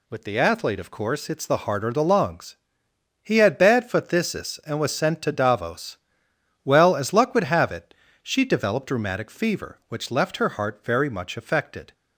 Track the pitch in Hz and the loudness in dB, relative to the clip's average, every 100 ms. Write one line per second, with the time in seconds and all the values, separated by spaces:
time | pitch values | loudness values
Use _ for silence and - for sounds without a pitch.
0 | _ 113 - 104 170 226 135 95 85 - | _ -12 -6 0 0 0 -2 -4 -8 -6
1 | 107 147 - 117 - 123 - 104 113 123 | -4 -4 -6 -10 -4 -2 -2 -4 -2 -2
2 | 160 196 110 82 - - _ _ _ _ | 0 2 0 -6 -20 -20 _ _ _ _
3 | _ _ - 220 208 139 190 240 233 180 | _ _ 0 4 4 6 6 6 2 -2
4 | - 175 165 82 - - 156 151 147 - | 0 -2 -2 -6 -10 -12 -8 -4 -2 0
5 | 156 160 - 143 127 120 85 87 - - | -2 0 -4 2 2 2 -2 -12 -16 -18
6 | _ _ _ _ _ _ 139 143 175 147 | _ _ _ _ _ _ 4 6 6 4
7 | 131 202 247 240 147 165 127 87 _ _ | 0 2 2 0 0 0 0 -4 _ _
8 | _ _ - - 262 165 104 120 - 131 | _ _ -6 -2 0 0 0 -4 -4 -4
9 | 104 92 110 - 226 202 - - _ 113 | -2 -6 -8 -4 -4 -4 -8 -18 _ -10
10 | - 123 185 - 226 - 104 - - 120 | -4 -2 -2 -2 -4 -2 -6 -6 -2 -2
11 | 147 98 90 - - 156 - - 73 _ | -2 -4 -10 -12 -4 -4 -4 -16 -16 _
12 | _ | _